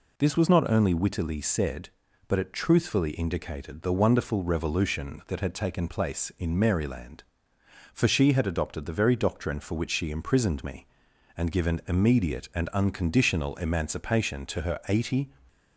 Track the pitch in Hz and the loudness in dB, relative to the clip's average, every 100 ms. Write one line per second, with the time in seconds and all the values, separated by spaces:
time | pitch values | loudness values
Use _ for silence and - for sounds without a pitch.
0 | _ _ 147 165 165 175 - 110 104 85 | _ _ 2 4 6 6 6 4 4 4
1 | 98 - 80 78 - - 90 71 - _ | 2 0 -4 -4 -4 0 -2 -2 -12 _
2 | _ _ _ 95 92 - - 170 - 104 | _ _ _ -2 -2 -6 4 4 4 0
3 | 80 76 82 85 - 71 69 73 92 92 | 0 -2 -2 -2 -6 -10 -10 -6 -2 4
4 | 107 120 - 104 85 82 80 82 101 - | 4 4 2 -2 0 0 0 0 0 -2
5 | 69 - - - 95 - 95 - 87 - | -8 -12 -8 -4 -4 -4 -6 -4 -6 -2
6 | 80 - - - 85 87 110 90 71 62 | -4 -4 -10 -6 -2 2 2 2 -2 -8
7 | 60 73 _ _ _ _ _ - - - | -14 -18 _ _ _ _ _ -20 -20 0
8 | 120 - 139 135 107 85 78 - 76 82 | 0 4 4 4 0 0 -2 -4 -6 2
9 | 110 120 98 - - 73 - 82 82 - | 2 4 0 -2 -4 -4 -4 -6 -4 -4
10 | 80 78 - 131 110 73 73 67 _ _ | -4 -6 0 0 2 -2 -6 -12 _ _
11 | _ _ _ - 85 90 85 82 - 90 | _ _ _ -6 -2 0 0 -2 -2 2
12 | 107 123 82 62 - 85 82 98 98 - | 4 4 0 -4 -6 -4 -2 0 -2 0
13 | 85 123 - 87 71 - 85 82 78 - | 0 2 2 0 -4 -4 -2 -2 -4 -8
14 | - 113 107 69 67 85 80 76 - 104 | -2 -2 -2 -8 -8 -6 -4 -6 -2 -2
15 | 117 127 139 - - _ _ | 0 -4 -4 -12 -20 _ _